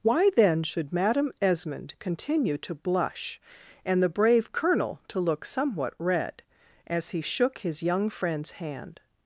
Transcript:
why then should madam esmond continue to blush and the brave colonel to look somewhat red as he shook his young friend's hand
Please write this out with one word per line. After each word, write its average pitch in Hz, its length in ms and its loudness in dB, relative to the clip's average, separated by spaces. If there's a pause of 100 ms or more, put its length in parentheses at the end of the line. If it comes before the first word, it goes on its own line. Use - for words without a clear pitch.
why 320 320 4
then 165 280 6
should 156 280 -4
madam 226 400 2 (100)
esmond 156 580 -2
continue 190 580 -2
to - 160 -8
blush - 680 -4 (460)
and 180 160 2
the 180 80 4
brave 226 420 2
colonel 262 480 0 (100)
to - 100 -4
look 170 260 -2
somewhat 220 540 -4
red 170 420 -2 (460)
as 170 220 -4
he 165 120 -4
shook - 380 -2
his 165 240 -4
young 185 260 0
friend's 160 420 -4
hand 143 480 -10 (260)